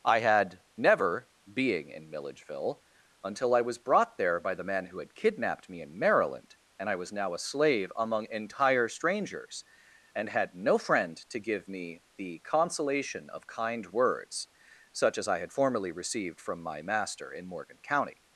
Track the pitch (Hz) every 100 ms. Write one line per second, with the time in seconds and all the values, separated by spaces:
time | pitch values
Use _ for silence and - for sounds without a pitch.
0 | 120 113 113 107 98 92 _ - 147 208
1 | 95 101 - _ 98 107 131 87 73 -
2 | 78 76 71 67 - 71 95 147 _ _
3 | _ _ 98 101 127 120 120 117 - 175
4 | 226 - 92 87 95 92 92 95 90 90
5 | 73 - 220 208 107 80 - 87 73 85
6 | 180 175 80 64 - - _ - 98 92
7 | 87 104 98 85 - 139 151 117 92 -
8 | 113 110 110 110 104 - 135 131 113 -
9 | 160 208 190 78 - - - - - -
10 | _ 104 107 113 95 87 117 220 - 143
11 | 90 82 - 120 101 101 95 95 85 82
12 | _ - 92 82 - 156 175 - 143 139
13 | 135 - 73 - - - 113 117 90 101
14 | 123 69 50 - - _ - - _ -
15 | 117 110 104 87 87 - 135 117 95 82
16 | 87 117 90 78 - 87 82 76 85 107
17 | 98 - 67 71 90 85 69 - - 143
18 | 117 - _